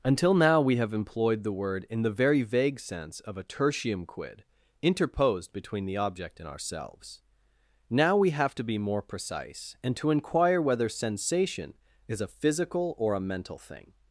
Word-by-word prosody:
Until 135 +8 +4
now 160 -3 +7
we 130 -3 +3
have 115 -2 -1
employed 110 +1 -1
the 105 - -2
word 95 -2 -4
in 115 0 -4
the 115 - +2
very 135 +7 +4
vague 125 +3 +1
sense 85 -6 -10
of 105 -2 -12
a 95 - -8
tertium 120 - -2
quid - - -13 0.4
interposed 145 - +1
between 100 0 -7
the 95 +1 -5
object 95 -4 -5
and - - -13
ourselves. - - -10 0.7
Now 155 +10 +5
we 200 -2 +6
have 150 -4 0
to 130 - -5
be 115 -2 -3
more 105 0 -2
precise, - - -9
and 125 -1 -2
to 155 - +1
inquire 170 +4 +3
whether 125 -6 +1
sensation 115 - -2 0.3
is 110 -1 -5
a 105 - -3
physical 170 - -1
or 110 -2 +1
a 95 - -3
mental 95 -1 -7
thing. - - -18
115 Hz, 175 wpm, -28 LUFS, 100-150 Hz, 0.7 s, now